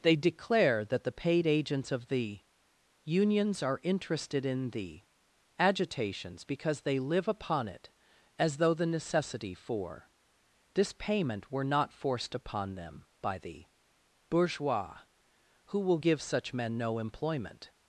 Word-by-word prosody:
They 165 -2 +8
declare 165 - +4
that 125 +4 -1
the 125 - -1
paid 170 +5 +3
agents 150 -4 +2
of 125 -3 -3
the 115 -7 -2 0.6
Unions 205 +4 +3
are 135 0 0
interested 165 -6 -1
in 130 -2 -1
the 90 -9 -8 0.6
agitations 105 - +1
because 140 - -3
they 140 -3 +1
live 165 +8 +1
upon 160 - 0
it, 90 - -16 0.5
as 160 -4 +2
though 165 0 +5
the 170 +1 0
necessity 145 - -1
for - - -7 0.7
this 195 +1 +3
payment 160 - -2
were 135 +1 -1
not 145 +1 +2
forced 130 -4 -3
upon 100 -6 -5
them 85 -4 -14
by - - -3
the - - -14 0.6
bourgeois, 160 -4 +1 0.7
who 200 - -1
will 185 -4 +3
give 160 -1 +3
such - - -2
men 115 -2 -2
no 115 -1 -1
employment! 115 - -5
145 Hz, 140 wpm, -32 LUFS, 120-170 Hz, 0.7 s, They